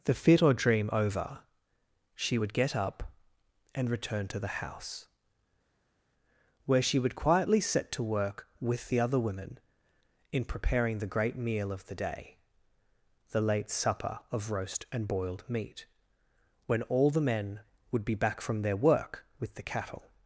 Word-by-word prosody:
The 140 Hz, -, +3 dB
fit 165 Hz, +8 st, +8 dB
or 150 Hz, -6 st, +8 dB
dream 110 Hz, -2 st, +3 dB
over, 105 Hz, -3 st, -1 dB, 0.7 s
she 120 Hz, -, 0 dB
would 105 Hz, -2 st, -1 dB
get 130 Hz, +5 st, +2 dB
up 95 Hz, 0 st, -4 dB, 0.6 s
and 125 Hz, -2 st, -1 dB
return 105 Hz, -4 st, -3 dB
to -, -, -5 dB
the -, -, -4 dB
house, -, -, -9 dB, 1.6 s
where 130 Hz, -1 st, +5 dB
she 135 Hz, +2 st, +4 dB
would 130 Hz, -2 st, 0 dB
quietly 185 Hz, +7 st, +4 dB
set 195 Hz, -, 0 dB
to 125 Hz, -, -2 dB
work 105 Hz, -2 st, -2 dB
with 120 Hz, -1 st, -2 dB
the 125 Hz, -2 st, +2 dB
other 125 Hz, +3 st, +2 dB
women 95 Hz, -5 st, -5 dB, 0.7 s
in 130 Hz, -4 st, -1 dB
preparing 115 Hz, -4 st, -1 dB
the 105 Hz, -3 st, -6 dB
great 110 Hz, +2 st, +1 dB
meal 110 Hz, -5 st, -2 dB
of 95 Hz, -1 st, -11 dB
the -, -, -10 dB
day -, -, -7 dB, 0.9 s
the 110 Hz, -, +1 dB
late 105 Hz, -1 st, 0 dB
supper -, -, -1 dB
of 110 Hz, -2 st, -4 dB
roast 95 Hz, -2 st, -3 dB
and 110 Hz, -4 st, -3 dB
boiled 95 Hz, -1 st, -3 dB
meat, 115 Hz, -4 st, -6 dB, 0.8 s
when 115 Hz, 0 st, +1 dB
all 130 Hz, +4 st, +4 dB
the 160 Hz, +2 st, +2 dB
men 105 Hz, -6 st, -1 dB, 0.3 s
would 120 Hz, -5 st, -1 dB
be 115 Hz, -, 0 dB
back 110 Hz, +1 st, 0 dB
from 115 Hz, -2 st, -3 dB
their 105 Hz, -2 st, 0 dB
work -, -, +3 dB
with -, -, -7 dB
the -, -, -11 dB
cattle. -, -, -6 dB
115 Hz, 160 wpm, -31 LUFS, 105-125 Hz, 1.6 s, fit